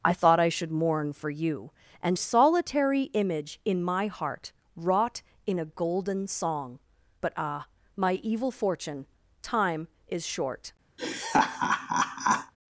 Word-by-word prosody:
I 170 - +6
thought 170 -2 +7
I 170 0 +6
should 165 0 -3
mourn 155 -2 +1
for 150 +2 -6
you 150 -2 -3 0.3
and 175 0 +1
solitary 275 - +4
image 165 -8 -1
in 185 -4 +1
my 185 +3 0
heart 160 -7 -6 0.2
wrought 185 +7 +1 0.2
in 190 -5 0
a 160 - -4
golden 185 +4 -2
song. 145 -9 -3 0.4
But - - -2
ah, 75 0 -4 0.3
my 185 -2 +2
evil 225 +4 -1
fortune, 160 -10 -3 0.4
time 175 -8 0 0.2
is 170 -1 -4
short. - - -4
175 Hz, 125 wpm, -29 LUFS, 160-200 Hz, 0.4 s, thought